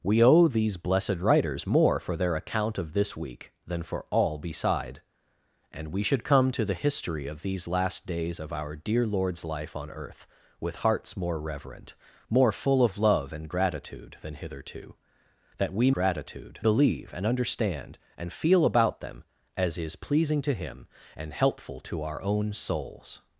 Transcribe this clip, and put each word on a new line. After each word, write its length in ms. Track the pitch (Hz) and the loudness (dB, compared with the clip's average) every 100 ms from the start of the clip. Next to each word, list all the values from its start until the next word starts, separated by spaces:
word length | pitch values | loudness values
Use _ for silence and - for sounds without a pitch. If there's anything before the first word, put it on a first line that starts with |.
We 200 | 90 110 | 2 6
owe 240 | 117 165 170 | 8 8 6
these 300 | 113 110 92 | 4 0 0
blessed 400 | 90 95 - 90 | 0 2 2 0
writers 500 | 98 151 80 69 92 | 4 4 2 -4 0
more 320 | 139 147 71 | 4 4 2
for 180 | - 82 | -2 -2
their 180 | 90 | 0
account 440 | 80 - 110 107 104 | 0 -2 -2 -2 -2
of 140 | 82 | -2
this 220 | 92 101 | 0 0
week 360 | - 73 60 - _ - | -2 -8 -8 -18 _ -6
than 160 | 85 | -6
for 240 | 82 78 - | -4 -6 0
all 300 | 110 92 78 | 2 2 0
beside. 640 | 82 80 104 80 65 67 _ _ _ _ _ _ _ | -4 -2 0 0 -4 -12 _ _ _ _ _ _ _
And 200 | 73 80 | -10 -4
we 100 | 92 | -2
should 220 | 104 127 | 0 0
come 280 | - 139 131 | 4 4 4
to 140 | 123 | 0
the 80 | 101 | -2
history 540 | 95 143 - - 78 69 | 0 0 0 -2 -4 -4
of 160 | 78 | -6
these 240 | 98 95 87 | -4 -4 -2
last 400 | 90 92 - - | 0 0 -2 -4
days 320 | 85 85 85 | -4 -2 -4
of 120 | 78 | -4
our 240 | 76 76 | -6 -6
dear 300 | 78 104 117 | -6 0 0
Lord's 400 | 113 101 92 87 | 2 0 0 -2
Life 300 | 82 76 76 | -4 -4 -6
on 160 | 78 71 | -8 -8
earth 340 | 78 71 - - _ _ _ | -8 -10 -12 -20 _ _ _
with 180 | 85 - | -6 0
hearts 380 | 113 110 - | 0 0 -2
more 240 | - 87 80 | -4 -2 -2
reverent, 540 | 78 73 65 53 - - - - _ | -4 -6 -10 -14 -16 -20 -20 -20 _
more 200 | 120 123 | 4 4
full 320 | - 139 135 | 4 2 4
of 140 | 120 92 | 4 4
love 340 | 107 90 67 | 4 4 0
and 180 | 78 80 | -8 -4
gratitude 680 | 90 92 76 - 65 71 - | 0 0 0 -8 -12 -12 -12
than 140 | 78 | -10
hitherto, 600 | 76 80 69 - - - - _ _ _ _ _ - | -8 -10 -10 -12 -12 -14 -18 _ _ _ _ _ -4
that 160 | 95 | -2
we 180 | 98 131 | 2 2
gratitude 680 | 131 95 80 - - - - | 4 2 0 -6 -12 -14 0
believe 540 | 110 110 143 71 52 | 2 6 4 2 -6
and 120 | 76 | -4
understand 720 | 104 127 120 - 107 76 53 - _ - | 0 0 0 0 0 -2 -8 -16 _ -10
and 160 | 87 | -8
feel 320 | - 156 180 | -2 2 4
about 340 | 135 113 113 - | 6 4 2 0
them 240 | 55 57 - _ _ - | -12 -12 -18 _ _ -2
as 200 | 90 80 | -2 0
is 180 | 80 | -4
pleasing 460 | - - 147 151 151 | -6 0 0 2 0
to 120 | 143 | 0
Him 360 | 110 78 - - - - | -4 -6 -8 -18 -20 -20
and 180 | - 78 | -10 -8
helpful 460 | - 135 - - 65 | 0 0 0 -12 -12
to 220 | - 82 | -6 -4
our 180 | 76 76 | -4 -4
own 300 | 98 104 104 | 0 0 0
souls. 680 | 104 - 80 67 - - - _ | -2 -2 -2 -4 -12 -16 -18 _